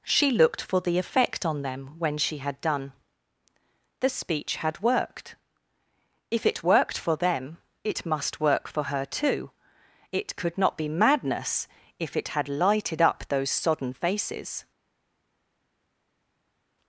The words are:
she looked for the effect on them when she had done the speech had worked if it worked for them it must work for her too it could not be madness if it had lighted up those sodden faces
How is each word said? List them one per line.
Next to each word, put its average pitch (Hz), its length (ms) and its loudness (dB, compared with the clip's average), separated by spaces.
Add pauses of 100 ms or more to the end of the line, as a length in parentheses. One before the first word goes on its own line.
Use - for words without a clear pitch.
she - 280 2
looked 180 300 4
for 185 200 0
the 175 160 2
effect - 480 0
on 151 160 0
them 135 380 -8
when 151 180 0
she 147 220 -4
had 135 220 -4
done 139 320 -2 (1040)
the 262 100 2
speech - 480 -4
had 160 240 -2
worked - 540 0 (960)
if 233 140 0
it - 180 0
worked 185 340 4
for 165 180 0
them 151 420 -2 (260)
it - 220 -4
must 156 360 -2
work 147 260 4
for - 160 -2
her 139 220 0
too 143 460 -2 (600)
it - 260 -4
could 170 200 -2
not 190 200 2
be 156 120 -2
madness 170 760 0 (320)
if - 160 -4
it 160 140 -2
had 143 200 -2
lighted 170 520 0
up - 260 4
those 139 240 0
sodden 135 420 0
faces - 720 -6 (2250)